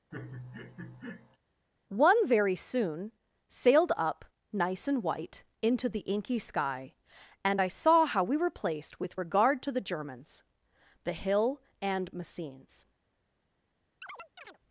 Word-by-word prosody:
One 350 - +6
very 205 -6 +3
soon 200 -3 -3 0.4
sailed 300 +7 +5
up, - - -3 0.3
nice 185 +4 -1
and 275 -4 0
white, - - -5 0.2
into 245 +3 +1
the 220 -2 -5
inky 210 +5 -3
sky, 130 - -2 0.5
and 195 0 +2
I 185 - +3
saw 320 - +5
how 195 -10 +1
we 265 +10 0
were 350 +3 +1
placed 155 - -6
with 185 - -7
regard 205 - +2
to 280 - -3
the 255 - -1
Germans, 150 - -8 0.6
the 175 - -3
hill 210 - 0 0.2
and 190 -2 -3
Messines. 160 -6 -7
200 Hz, 115 wpm, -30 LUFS, 175-255 Hz, 0.6 s, One